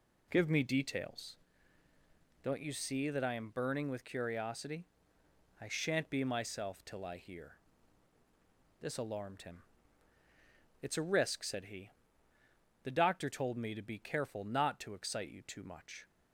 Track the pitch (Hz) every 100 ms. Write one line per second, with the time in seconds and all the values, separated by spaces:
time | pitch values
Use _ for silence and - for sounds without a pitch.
0 | _ _ _ 175 160 156 123 135 135 -
1 | - - - - _ _ - - _ _
2 | _ - _ - 127 131 156 135 - 131
3 | 147 143 127 120 110 123 127 139 147 127
4 | - 135 117 113 113 120 143 156 175 _
5 | _ _ _ _ _ - 110 - - 160
6 | 156 139 131 120 113 - 101 92 - 101
7 | 92 87 - 85 82 - _ _ - _
8 | _ _ _ _ _ _ _ _ 151 -
9 | 113 104 101 95 - 87 - _ _ _
10 | _ _ _ - - - _ _ 139 -
11 | 160 190 120 - - 101 95 98 95 _
12 | _ _ _ _ _ _ _ _ 131 135
13 | 170 185 143 - 127 120 113 110 107 107
14 | - 156 139 104 104 127 143 - - 101
15 | - 113 85 - - - 95 80 - -
16 | - _ _